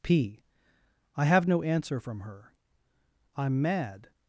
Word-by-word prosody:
P, 130 -12 +1 0.7
I 145 - +1
have 180 +3 +6
no 175 -2 +3
answer 155 -4 -2
from 110 -3 -10
her. 100 -1 -17 0.8
I'm 135 -1 -1
mad. 150 - -3
140 Hz, 125 wpm, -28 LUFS, 110-170 Hz, 0.8 s, have